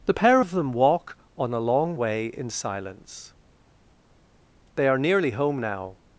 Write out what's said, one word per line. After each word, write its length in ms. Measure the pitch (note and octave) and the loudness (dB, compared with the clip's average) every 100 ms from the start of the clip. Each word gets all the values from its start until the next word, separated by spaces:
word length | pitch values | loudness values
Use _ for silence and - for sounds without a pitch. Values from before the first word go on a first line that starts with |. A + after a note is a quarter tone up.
| - | -2
The 80 | |
pair 260 | F#3 A3+ C4 | 4 4 4
of 140 | G3 | 2
them 220 | F#3 C#3+ | 0 -2
walk 440 | A#2 C3+ E3+ - - _ - | 4 4 4 -4 -20 _ -6
on 180 | B2 | -4
a 60 | A#2+ | -2
long 380 | A#2 C3 E3 E3 | 2 2 0 -2
way 300 | A2+ G#2+ A2+ | -2 -2 -4
in 240 | - B2 | -8 -8
silence; 800 | - A2 G2 F#2+ F#2+ - - - _ _ _ _ _ _ _ _ _ _ _ _ _ _ | -6 -6 -8 -10 -14 -20 -20 -20 _ _ _ _ _ _ _ _ _ _ _ _ _ _
they 140 | - C3+ | 0 2
are 100 | C3 | 2
nearly 320 | D3+ G3 D#3 | 2 2 0
home 300 | A2 D3 C#3+ | -2 -2 -2
now. 380 | A2 G2 F#2+ F#2+ _ | -4 -6 -10 -14 _